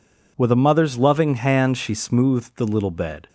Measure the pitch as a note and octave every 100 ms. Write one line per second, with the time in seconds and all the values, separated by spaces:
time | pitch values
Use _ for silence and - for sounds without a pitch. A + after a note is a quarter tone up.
0 | _ _ _ - A#2+ B2 C#3+ D#3 D#3+ A#2+
1 | C3+ D3 D3+ B2+ C3+ C3+ C3 B2+ - G2+
2 | - A#2+ C3 B2+ - - A2+ G#2+ G2 E2+
3 | E2 D2+ -